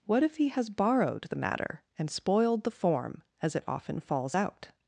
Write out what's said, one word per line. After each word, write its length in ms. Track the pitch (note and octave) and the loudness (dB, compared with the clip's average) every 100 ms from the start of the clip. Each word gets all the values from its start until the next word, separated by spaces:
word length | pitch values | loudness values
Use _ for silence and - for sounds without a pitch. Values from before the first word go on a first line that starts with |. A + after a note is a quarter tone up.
What 180 | - A3+ | 2 2
if 140 | D4+ D#4 | 2 2
he 120 | C#4+ | 0
has 200 | B3+ A3+ | 0 -2
borrowed 580 | G3+ G3+ C4 D#3 A2+ - | 0 2 4 2 -2 -6
the 60 | |
matter 480 | C#3 C3 - - - _ - | -2 -2 -2 -4 -8 _ -6
and 120 | D#3 | -4
spoiled 540 | - - G3+ A#3 A#3 | -2 0 2 2 0
the 80 | A3+ | -2
form, 520 | - F3 C#3+ A#2+ - _ _ | 0 0 0 -2 -10 _ _
as 140 | E3 | -4
it 80 | D3+ - | -2 -4
often 320 | C#3 - D3 | -6 -4 -8
falls 360 | - C#3 C3 | -2 -4 0
out? 360 | F#3 G3+ - - _ | -2 -2 -6 -20 _